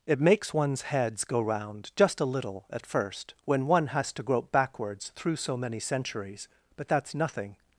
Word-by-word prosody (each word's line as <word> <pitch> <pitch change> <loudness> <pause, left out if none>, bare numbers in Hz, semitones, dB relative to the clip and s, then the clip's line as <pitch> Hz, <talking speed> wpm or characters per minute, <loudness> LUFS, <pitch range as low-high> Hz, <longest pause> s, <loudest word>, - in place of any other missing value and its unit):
It 150 -3 +2
makes 195 +7 +5
one's 140 -3 +1
heads 120 -8 0
go 120 - -1
round 105 -2 -3
just 200 -2 +5
a 150 - +2
little 120 -8 -4
at - - -7
first, - - -3
when 135 -2 +2
one 170 -2 +5
has 140 0 -1
to - - -8
grope 130 -3 0
backwards 110 -7 0
through 165 -2 -2
so 135 -3 -2
many 120 -3 -5
centuries, 105 -7 -4 0.3
but - - -9
that's - - +1
nothing." 125 -10 -3
130 Hz, 185 wpm, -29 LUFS, 105-145 Hz, 0.3 s, makes